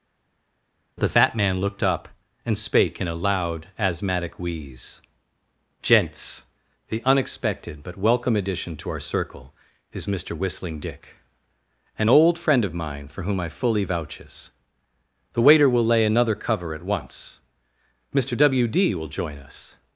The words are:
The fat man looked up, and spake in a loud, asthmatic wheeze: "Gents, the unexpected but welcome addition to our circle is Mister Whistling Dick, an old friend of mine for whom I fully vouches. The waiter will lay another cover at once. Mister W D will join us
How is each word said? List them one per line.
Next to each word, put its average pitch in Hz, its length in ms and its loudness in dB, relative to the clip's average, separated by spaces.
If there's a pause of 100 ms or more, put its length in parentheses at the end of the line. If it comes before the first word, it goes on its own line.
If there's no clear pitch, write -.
(1000)
The 95 100 0
fat 120 240 4
man 95 280 0
looked 98 200 -2
up, 92 280 0 (360)
and 113 140 0
spake 98 420 0
in 92 60 -2
a 82 80 -2
loud, 85 540 -2 (100)
asthmatic 92 580 -2
wheeze: 78 640 -8 (800)
"Gents, - 640 2 (460)
the 113 160 -4
unexpected 113 800 -2
but 90 120 -10
welcome 113 380 2
addition 92 440 -2
to - 100 -8
our 80 100 -4
circle 76 560 -6 (380)
is 101 160 -6
Mister 92 260 -4
Whistling 85 460 -4
Dick, 76 340 -10 (840)
an 107 120 2
old 160 320 6
friend 127 260 2
of 85 80 -4
mine 73 360 -6
for - 160 -8
whom 98 140 0
I 87 80 -2
fully 107 380 0
vouches. 82 640 -8 (840)
The 120 100 0
waiter 147 260 8
will 120 160 4
lay 113 180 4
another 110 300 2
cover 87 400 -2
at 78 80 -8
once. - 600 -6 (680)
Mister 131 240 -2
W 131 320 4
D 139 280 0
will 80 140 -4
join 76 280 -4
us - 400 -14 (180)